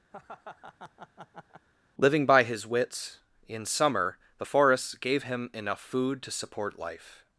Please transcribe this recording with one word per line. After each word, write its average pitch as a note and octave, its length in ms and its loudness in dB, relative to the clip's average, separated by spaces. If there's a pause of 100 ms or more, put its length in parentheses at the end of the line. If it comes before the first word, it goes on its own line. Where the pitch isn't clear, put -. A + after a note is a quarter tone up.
(2000)
Living C#3 280 4
by C3 160 8
his A2+ 240 -4
wits, - 540 -4 (260)
in A2 180 -10
summer G2+ 540 0 (180)
the G#2+ 80 -8
forests C3+ 520 4
gave C3+ 280 -2
him B2 300 -6
enough G#2 260 -6
food C3 420 -4
to A2+ 100 -14
support G2+ 460 -8
life. E2+ 480 -12 (140)